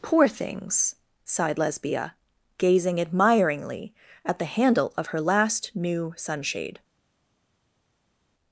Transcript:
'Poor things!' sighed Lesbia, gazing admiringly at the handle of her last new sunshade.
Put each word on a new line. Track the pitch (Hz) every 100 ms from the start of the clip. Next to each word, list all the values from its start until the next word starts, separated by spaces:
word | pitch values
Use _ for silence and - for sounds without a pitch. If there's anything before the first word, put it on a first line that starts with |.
'Poor | - 320 269
things!' | - - - - - - - _ _
sighed | - - 165 151
Lesbia, | 151 - 139 135 - _ _ _ _ -
gazing | 185 185 175 175
admiringly | 165 180 208 233 170 147 - 120 - _ - -
at | - 180
the | 160
handle | - 262 233 135 -
of | 160
her | 160
last | 156 202 220 - -
new | 180 175 170 165 170
sunshade. | - 151 139 - 73 - _ _ _ _ _ _ _ _ _ _ _ _ _ _ _ _ _